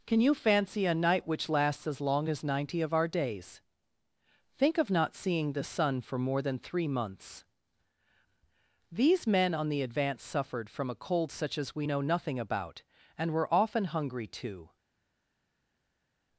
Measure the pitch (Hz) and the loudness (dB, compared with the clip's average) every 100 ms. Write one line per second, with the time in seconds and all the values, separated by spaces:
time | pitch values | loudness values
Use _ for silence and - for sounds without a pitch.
0 | - 226 247 294 220 208 196 214 185 165 | 2 4 4 4 4 4 2 0 0 2
1 | 170 185 - 156 - 151 147 147 160 139 | 4 2 0 -4 2 2 2 0 -6 -2
2 | 139 143 156 151 147 139 143 170 160 160 | 0 0 0 -2 -2 -2 -2 -2 0 0
3 | 165 175 135 101 - - _ _ _ _ | 0 0 -2 -4 -10 -20 _ _ _ _
4 | _ _ _ _ _ _ 285 - 240 180 | _ _ _ _ _ _ 2 4 2 2
5 | 156 - 190 170 147 139 175 - 147 131 | 2 -2 -2 0 0 -2 -4 0 0 0
6 | - 127 127 135 139 131 - 175 160 131 | -2 -2 0 0 -2 -6 -4 -2 0 -2
7 | 107 95 - - _ _ _ _ _ _ | -2 -8 -18 -20 _ _ _ _ _ _
8 | _ _ _ _ _ _ _ _ _ 170 | _ _ _ _ _ _ _ _ _ 2
9 | 277 359 226 190 185 160 151 147 127 127 | 4 4 4 2 2 0 0 0 0 0
10 | 139 127 - 151 135 123 107 - 131 120 | -2 -4 -4 -4 -2 -6 -6 -6 -6 -6
11 | - 175 160 - 147 - 139 - 151 143 | -2 -2 -2 -4 -6 -4 -6 -4 -2 -2
12 | 139 170 - 127 110 104 85 - _ _ | 0 -2 -2 -4 -2 -4 -4 -14 _ _
13 | _ - 165 156 156 175 214 233 185 160 | _ -6 -2 0 2 2 2 0 -2 -2
14 | 143 120 107 - 117 95 80 _ _ _ | -4 -4 -8 -8 -8 -8 -14 _ _ _
15 | _ _ _ _ _ _ _ _ _ _ | _ _ _ _ _ _ _ _ _ _
16 | _ _ _ | _ _ _